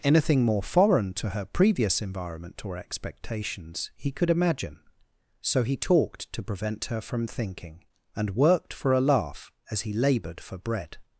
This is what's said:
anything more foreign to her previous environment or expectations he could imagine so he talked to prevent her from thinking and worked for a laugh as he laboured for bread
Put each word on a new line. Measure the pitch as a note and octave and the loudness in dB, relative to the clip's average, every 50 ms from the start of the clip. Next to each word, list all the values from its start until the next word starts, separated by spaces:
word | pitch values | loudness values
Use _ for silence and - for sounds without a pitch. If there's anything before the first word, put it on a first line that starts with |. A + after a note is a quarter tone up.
| - | 4
anything | E3 D3+ D#3+ - - D3 C3+ A#2+ | 6 6 6 6 4 4 4 4
more | A2+ G#2+ G2+ - | 4 2 0 -2
foreign | - - F3+ G3 A3 F#3+ A#2+ G2+ F#2+ F2+ | 2 4 4 6 6 6 4 2 0 -4
to | - - G2+ | -4 -4 -4
her | F#2+ G#2+ G2 | -4 -4 -6
previous | - - - F#3 A3 G3 D3+ A2+ G2 - - | -4 2 4 4 4 6 4 2 0 0 -2
environment | A2 F#2+ F#2 F#2+ F2+ F2 E2 E2 E2+ E2+ - - - | -2 -4 -6 -6 -6 -6 -8 -8 -10 -12 -14 -10 -8
or | G2+ F2+ | -8 -8
expectations | F2 - _ - - - E2 - _ - - A#2 G#2+ G#2 - - G2 E2 E2 E2+ - - - _ | -8 -8 _ -12 -8 -8 -10 -10 _ -6 -6 -4 -4 -4 -6 -8 -10 -10 -10 -8 -10 -10 -10 _
he | - - C#3 | -4 -4 -4
could | C3+ - F3+ E3 | 0 0 0 2
imagine | E3 E3+ F3 F3 D3+ - - D#2 D2 - _ - _ _ - _ _ _ _ _ _ _ | 2 2 2 2 0 0 -4 -8 -8 -14 _ -20 _ _ -20 _ _ _ _ _ _ _
so | - - - C3+ A#2 | -6 0 0 0 2
he | A#2 C#3 | 0 -2
talked | - - - F3+ E3 G#2+ - - - - _ - | -4 0 2 4 4 4 2 -4 -14 -12 _ -8
to | - | -8
prevent | G2+ - G#2 F2+ G#2+ G#2+ G#2+ - - | -6 -6 -6 -4 -4 -6 -4 -6 -6
her | - A#2+ A2+ | -6 -6 -6
from | - - B2+ A#2 A#2 | -6 -4 -4 -4 -4
thinking | A2 - - A#2 F#2+ F#2 - - E2 D#2+ E2+ _ _ _ _ _ _ _ | -4 -4 -6 -6 -6 -6 -10 -14 -14 -16 -18 _ _ _ _ _ _ _
and | G#2+ G#2+ G2+ F#2+ | -4 -2 -2 2
worked | A2 C#3 D#3+ F#3 E3+ _ _ - | 4 6 6 6 4 _ _ -16
for | - - C3+ C3 | -4 0 2 2
a | C3 | 4
laugh | C3 C#3 C#3 A#2 E2+ D2 - - - - _ _ _ - | 4 4 4 2 2 -2 -10 -14 -16 -20 _ _ _ -8
as | A2+ - | -6 -6
he | - A2 G2+ | -4 -4 -2
laboured | A2 B2+ C#3+ C3+ A2+ - E2+ E2+ - | 0 2 2 2 0 -2 -6 -12 -12
for | - - G2 | -12 -12 -14
bread | F2+ _ A2+ A2+ G2+ F2 - - - - _ _ | -8 _ -4 -4 -4 -6 -10 -14 -18 -18 _ _